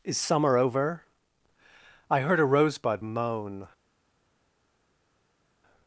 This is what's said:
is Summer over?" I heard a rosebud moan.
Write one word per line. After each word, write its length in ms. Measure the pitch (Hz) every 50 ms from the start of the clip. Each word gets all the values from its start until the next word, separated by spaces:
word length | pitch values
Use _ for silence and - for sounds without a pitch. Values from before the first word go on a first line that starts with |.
| _
is 140 | - 131
Summer 400 | - - - 170 151 151 143 127
over?" 460 | 123 127 127 117 135 139 156 170 160 _ _ _ _ _ _ _ _ _ _ _ _ _ _ _ - - - - _ _ _
I 120 | 151 139
heard 180 | 131 160 185 160
a 60 | 156
rosebud 580 | 131 135 143 151 156 135 - - 120 107 95
moan. 680 | 107 110 110 117 117 117 113 110 104 101 98 98 95 - _ _ _ _ _ _ _ _ _ _ _ _ _ _ _ _ _ _ _ _ _ _ _ _ _ _ _ _ _ _ _ _ _ _ _ _ _ _ _ _ _ _ _